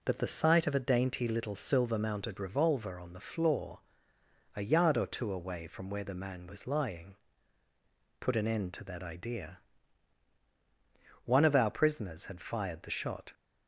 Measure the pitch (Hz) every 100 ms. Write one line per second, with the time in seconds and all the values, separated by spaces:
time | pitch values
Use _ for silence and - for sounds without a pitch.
0 | - 120 113 - 160 165 160 139 123 120
1 | 127 - 117 113 107 101 104 131 123 110
2 | 107 104 104 98 95 113 165 135 107 90
3 | 87 87 - - 165 123 85 - _ _
4 | _ _ _ _ _ - 104 160 175 123
5 | 98 - 113 95 87 87 82 - 95 101
6 | 98 92 98 90 87 101 127 147 123 85
7 | 87 98 _ _ _ _ _ _ _ _
8 | _ _ - 117 107 113 92 - 98 90
9 | 87 85 117 120 78 90 _ _ _ _
10 | _ _ _ _ _ _ _ _ _ _
11 | - - - 127 156 139 110 - 156 151
12 | 98 80 - 90 - 113 95 82 - -
13 | 131 - - - _ _